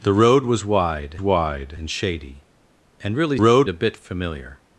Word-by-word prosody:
The 100 Hz, -, +2 dB
road 120 Hz, +6 st, +5 dB
was 115 Hz, -4 st, -1 dB
wide 80 Hz, -7 st, -1 dB
wide 80 Hz, -7 st, -1 dB
and 80 Hz, -1 st, -11 dB
shady 75 Hz, -8 st, -6 dB, 0.6 s
and 100 Hz, +2 st, -5 dB
really 150 Hz, -3 st, 0 dB
road 120 Hz, +5 st, +5 dB
a -, -, -2 dB
bit 85 Hz, -, -3 dB
familiar. 75 Hz, -8 st, -10 dB
90 Hz, 165 wpm, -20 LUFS, 75-110 Hz, 0.6 s, road